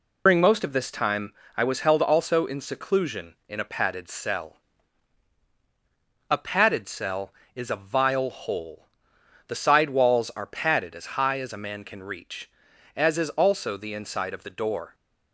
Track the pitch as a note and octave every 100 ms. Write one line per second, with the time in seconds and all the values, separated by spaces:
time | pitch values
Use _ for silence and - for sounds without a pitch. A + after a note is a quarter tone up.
0 | _ _ F#3+ F3 F3+ A3 D3+ C3+ - -
1 | A2 G#2 G#2 _ - - B2 C3 D#3+ D#3
2 | D3 D#3 - E3 E3 C#3 - C3+ - G3
3 | E3 G#2+ E2+ _ _ G#2 G#2 - G2+ F#2
4 | F2+ - A2+ F#2+ D#2+ _ _ _ _ _
5 | _ _ _ _ _ _ _ _ _ _
6 | _ _ _ D3 - F#3 G#3+ C#3+ G2 -
7 | G2+ F#2+ G2 _ _ - A#2+ G#2+ G2 C3
8 | C3 C3+ C3 - - F#2+ E2 D#2 _ _
9 | _ _ _ _ - A#2 - D3 D3+ C3
10 | B2 A#2+ A2 - G2+ - D#3+ D3 F2 E2+
11 | - - C3+ C3+ C3 G#2 G#2 G#2 G2+ G#2
12 | F#2+ F2+ - - - _ _ _ _ -
13 | D#3 D#3 D3+ - F#3+ G3 A2+ G2+ G#2+ G#2
14 | G#2+ G#2 F#2+ F#2+ G2 F#2 A2 F#2+ E2+ _
15 | _ _ _